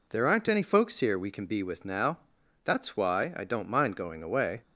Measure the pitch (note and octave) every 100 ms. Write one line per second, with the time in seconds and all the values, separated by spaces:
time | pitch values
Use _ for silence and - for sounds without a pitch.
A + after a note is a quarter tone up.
0 | _ G#2+ C3 A3 A3 G#3+ - G3+ A3+ -
1 | A#2 F#2+ G2 G2+ F#2 G#2 F#2 E2+ G2 F#2+
2 | B2+ E3 _ _ _ _ - B3+ - -
3 | F#2+ F#2 D3 - G2 A#2 F#2 B2+ C3+ F#2+
4 | F2+ D#2+ E2 B2+ G2+ G2 _